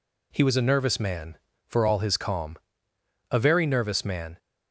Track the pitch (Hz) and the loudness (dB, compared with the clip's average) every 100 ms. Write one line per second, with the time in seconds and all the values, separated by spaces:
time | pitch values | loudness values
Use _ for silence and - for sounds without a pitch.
0 | _ _ _ - 139 127 120 139 127 - | _ _ _ 2 2 4 2 2 0 -2
1 | 104 87 80 80 _ _ _ 120 107 104 | -4 -4 -8 -16 _ _ _ 0 2 2
2 | 107 - - 92 78 78 _ _ _ _ | 0 -2 -4 -4 -6 -12 _ _ _ _
3 | _ _ _ 123 127 175 160 131 104 98 | _ _ _ 2 2 2 2 0 0 -4
4 | 104 90 82 85 _ _ _ | -4 -6 -8 -14 _ _ _